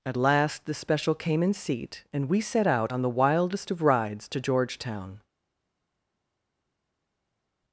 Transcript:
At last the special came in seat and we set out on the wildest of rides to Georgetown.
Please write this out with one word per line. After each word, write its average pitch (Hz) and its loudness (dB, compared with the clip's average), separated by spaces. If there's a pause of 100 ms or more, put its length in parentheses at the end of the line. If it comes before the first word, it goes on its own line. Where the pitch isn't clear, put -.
At 127 -4
last 143 2
the 156 -6
special 156 0
came 160 0
in 190 2
seat - -6
and 139 -2
we 196 2
set 214 0
out 123 2
on 127 -2
the 127 0
wildest 156 2
of 170 -4
rides 113 2
to 131 -6
Georgetown. 113 -4 (2500)